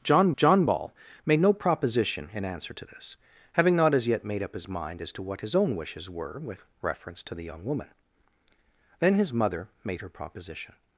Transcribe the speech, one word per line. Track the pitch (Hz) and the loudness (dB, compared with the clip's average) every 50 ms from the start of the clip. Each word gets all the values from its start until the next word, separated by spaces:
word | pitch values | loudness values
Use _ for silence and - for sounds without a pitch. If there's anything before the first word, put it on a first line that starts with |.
| _ | _
John | - 147 165 196 185 147 | 4 6 6 6 4 4
john | - - 151 185 202 170 | 6 6 6 6 6 4
Ball | 123 92 - - - _ _ - - - - _ | 2 0 0 -2 -10 _ _ -20 -20 -20 -8 _
made | 156 156 156 | 2 4 6
no | 175 202 202 | 6 4 4
proposition | 208 - 185 165 - - 123 110 120 104 - - - 73 - 104 | 4 0 0 0 2 0 0 2 2 0 0 -2 -8 -10 -10 -8
in | 104 95 | -6 -6
answer | 92 92 80 - - - | -6 -6 -8 -10 -12 -14
to | - - | -14 -16
this, | - - - - - - _ _ _ _ _ _ _ | -16 -18 -16 -16 -16 -16 _ _ _ _ _ _ _
having | _ - 165 180 180 | _ 2 4 4 4
not | 170 160 156 147 | 6 4 4 4
as | 131 113 | 4 2
yet | 117 113 - - | 2 0 0 0
made | 104 104 101 | -4 -4 -4
up | 98 - - | -4 -6 -6
his | 98 82 | -10 -8
mind | 87 92 87 80 76 87 87 | -6 -6 -6 -6 -6 -8 -8
as | 85 85 - | -10 -10 -8
to | - | -10
what | 95 95 95 - | -8 -8 -8 -8
his | - 107 123 | -6 0 2
own | 185 208 160 110 | 2 2 2 0
wishes | 85 78 - - 87 90 92 | -2 -6 -8 -10 -12 -12 -10
were | 87 82 78 71 - 131 | -8 -8 -8 -8 -8 -10
with | 165 123 95 - - _ _ _ | -10 -10 -12 -12 -16 _ _ _
reference | - - - - - - 87 - - | -4 -4 -4 -4 -10 -14 -14 -14 -12
to | - 90 | -12 -10
the | 85 82 | -10 -10
young | 82 73 80 90 | -10 -12 -8 -6
woman. | 120 147 123 - - _ _ _ _ _ _ _ _ _ _ _ _ _ _ _ _ _ _ _ _ _ _ | -4 -4 -4 -6 -10 _ _ _ _ _ _ _ _ _ _ _ _ _ _ _ _ _ _ _ _ _ _
Then | 160 185 196 | 2 4 4
his | 196 208 160 120 | 4 2 2 2
mother | 117 110 98 85 82 87 - _ _ _ | 2 2 2 0 -2 -8 -10 _ _ _
made | 107 92 85 | -6 -6 -6
her | - 90 | -8 -14
proposition. | _ - 76 76 _ 101 85 - 80 - - - _ _ _ _ _ | _ -10 -12 -10 _ -12 -12 -12 -12 -14 -14 -16 _ _ _ _ _